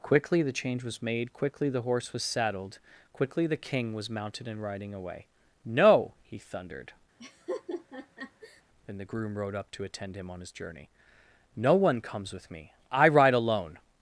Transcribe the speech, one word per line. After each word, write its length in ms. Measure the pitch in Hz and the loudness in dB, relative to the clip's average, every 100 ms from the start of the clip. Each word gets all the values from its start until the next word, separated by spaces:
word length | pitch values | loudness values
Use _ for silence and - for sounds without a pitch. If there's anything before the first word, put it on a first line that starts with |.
Quickly 400 | - 147 - 170 | 4 2 4 2
the 100 | 143 | 2
change 320 | 127 127 123 | -2 -4 -4
was 180 | 120 - | -6 -6
made, 320 | 113 117 120 | -4 -2 -4
quickly 360 | - 143 - 147 | -4 -4 0 -2
the 140 | 127 | 0
horse 300 | 117 123 - | 0 -2 -2
was 100 | 120 | -6
saddled, 560 | - 127 110 95 98 - _ - _ | -4 0 0 -2 -10 -14 _ -20 _
quickly 340 | - 135 - 165 | -4 -2 0 0
the 100 | 151 | -2
king 360 | - 135 117 | -2 -4 -2
was 160 | 110 107 | -6 -6
mounted 380 | 110 107 - 120 | -6 -6 -10 -10
and 140 | 107 | -8
riding 320 | 104 101 101 | -6 -6 -8
away. 340 | 98 90 - - _ _ _ | -8 -10 -12 -16 _ _ _
"No!" 500 | 117 117 208 160 - _ | -4 6 8 8 4 _
he 120 | _ 101 | _ -16
thundered, 560 | - 95 90 69 62 - _ _ - _ - - - 339 - 262 - - 262 _ 440 - _ _ - | -12 -12 -10 -14 -16 -20 _ _ -20 _ -10 -8 -8 -12 -12 -18 -16 -16 -18 _ -20 -20 _ _ -14
and 120 | 101 | -12
the 60 | |
groom 340 | 98 113 110 104 | -8 -6 -4 -4
rode 160 | 101 | -4
up 160 | 101 95 | -6 -8
to 120 | - | -10
attend 320 | 98 - 98 | -10 -8 -10
him 140 | 95 90 | -10 -10
on 120 | 90 | -12
his 100 | 90 | -14
journey. 400 | - 90 78 76 _ _ _ _ _ _ | -12 -12 -12 -20 _ _ _ _ _ _
"No 200 | - 123 | 0 4
one 260 | 185 190 120 | 6 6 2
comes 320 | - 107 98 | -4 -10 -8
with 180 | 92 - | -12 -14
me! 220 | 82 80 _ _ | -16 -18 _ _
I 180 | 131 160 | 6 8
ride 240 | 147 135 | 10 8
alone!" 460 | 123 113 107 82 78 _ _ | 6 2 0 -2 -12 _ _